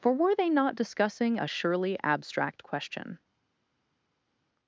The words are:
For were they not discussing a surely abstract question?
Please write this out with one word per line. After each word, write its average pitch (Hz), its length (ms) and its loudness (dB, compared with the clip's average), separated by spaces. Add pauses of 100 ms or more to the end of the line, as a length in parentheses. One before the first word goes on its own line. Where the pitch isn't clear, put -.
For 240 100 4
were 330 240 4
they 359 140 2
not 277 260 4
discussing 226 640 0
a 151 120 -2
surely 180 580 -2
abstract 147 600 -2
question? - 560 -10 (1500)